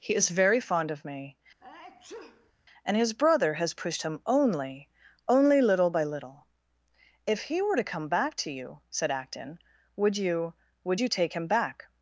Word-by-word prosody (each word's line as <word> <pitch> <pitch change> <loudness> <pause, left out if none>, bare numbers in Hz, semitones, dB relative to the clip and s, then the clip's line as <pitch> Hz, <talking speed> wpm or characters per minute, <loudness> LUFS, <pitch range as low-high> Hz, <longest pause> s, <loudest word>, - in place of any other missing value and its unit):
He 215 - -1
is 200 -3 +5
very 190 +6 +4
fond 170 -9 -1
of 155 +1 -8
me, 140 -1 -12 1.5
and 195 - 0
his 230 0 +2
brother 295 - +3
has 170 +1 -3
pushed 170 -3 -4
him 155 -2 -6
only 145 - 0 0.4
only 280 +3 +6
little 190 -7 +4
by 165 -2 0
little." 145 -1 -9 0.8
"If 215 0 -1
he 335 +5 -3
were 400 -1 0
to 225 - +1
come 160 -4 -7
back 280 - 0
to 155 - -8
you," 130 +1 -12
said 155 -3 -2
Acton, 135 +4 -8 0.4
"would 205 +1 +1
you, 170 -4 -2 0.3
would 185 +4 -1
you 250 0 +1
take 175 -6 0
him 165 -1 -5
back?" 225 +5 -1
175 Hz, 170 wpm, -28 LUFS, 155-225 Hz, 1.5 s, only